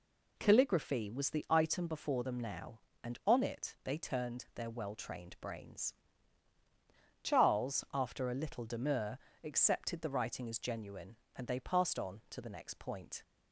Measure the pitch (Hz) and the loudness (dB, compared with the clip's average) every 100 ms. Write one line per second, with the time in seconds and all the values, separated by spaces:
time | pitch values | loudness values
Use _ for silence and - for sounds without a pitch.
0 | _ _ _ _ - 220 269 165 - 127 | _ _ _ _ 8 8 8 2 2 -2
1 | 104 123 175 156 - 160 160 - 170 160 | -2 -4 -2 -4 4 4 4 -2 -4 -4
2 | - 127 127 123 113 87 107 110 _ _ | -2 0 0 -2 -4 -4 -8 -12 _ _
3 | 120 120 - 262 156 - - - - 151 | -8 -2 2 4 2 -4 -10 -8 -4 -4
4 | - 127 123 120 - - 117 113 101 110 | -2 -2 -2 -6 -10 -8 -6 -4 -6 -8
5 | - 87 87 - 101 85 92 - - _ | -8 -10 -10 -10 -8 -8 -12 -8 -8 _
6 | _ _ _ _ _ _ _ _ _ _ | _ _ _ _ _ _ _ _ _ _
7 | _ _ - 285 165 104 131 - - 139 | _ _ 2 8 8 6 2 -2 -4 -2
8 | 127 - 127 123 147 - 113 117 139 131 | -2 0 -2 0 -4 -4 -4 -2 0 0
9 | 104 117 - _ 156 147 - 196 - 170 | -2 -6 -14 _ -2 2 4 2 0 -4
10 | 151 131 117 - 120 113 - 113 101 101 | -2 0 0 -2 -6 -4 -4 -4 -4 -8
11 | 92 - _ - 123 127 - 180 180 - | -10 -16 _ -10 -4 -4 2 2 2 -2
12 | 95 101 _ - 117 90 - - - 101 | -4 -8 _ -10 -8 -10 -12 -10 -8 -8
13 | - - - _ _ | -8 -14 -14 _ _